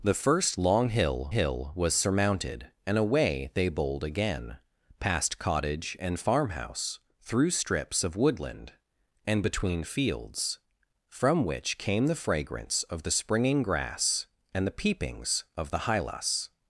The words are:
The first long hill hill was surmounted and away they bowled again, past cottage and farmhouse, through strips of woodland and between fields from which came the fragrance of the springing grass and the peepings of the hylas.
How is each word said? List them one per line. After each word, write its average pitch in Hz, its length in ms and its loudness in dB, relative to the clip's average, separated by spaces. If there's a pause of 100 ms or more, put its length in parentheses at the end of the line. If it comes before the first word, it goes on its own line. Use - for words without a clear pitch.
The 101 120 4
first 165 420 2
long 98 320 4
hill 71 420 2
hill 69 460 0
was 85 180 2
surmounted 98 760 0 (160)
and 104 100 2
away 104 560 2
they 92 160 2
bowled 71 340 -2
again, 76 540 -4 (420)
past - 380 -2
cottage 76 640 -2
and 90 180 -2
farmhouse, 107 800 -2 (220)
through 139 300 2
strips - 520 -2
of 90 140 -2
woodland 65 560 0 (540)
and 104 160 2
between 87 420 0
fields 65 760 -4 (520)
from 139 340 2
which 69 320 -2
came 110 300 2
the 165 80 0
fragrance 71 680 -2
of 85 180 -6
the 92 80 -2
springing 127 500 2
grass 76 680 -2 (280)
and 95 120 2
the 98 40 0
peepings 62 760 -2 (120)
of 80 140 -4
the 82 100 -2
hylas. - 680 -2 (200)